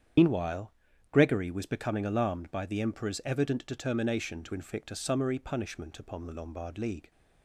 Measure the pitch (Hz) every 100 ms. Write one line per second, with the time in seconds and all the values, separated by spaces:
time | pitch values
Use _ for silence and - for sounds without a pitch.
0 | _ - 165 101 85 87 107 _ _ _
1 | _ 135 151 110 90 90 104 117 - 107
2 | 101 110 113 87 87 95 98 104 110 104
3 | 107 95 135 131 143 123 - - 135 117
4 | 113 117 - 82 82 98 - 107 - 104
5 | - 131 131 131 - 131 104 - 80 -
6 | - 90 85 80 82 82 85 87 117 85
7 | - _ _ _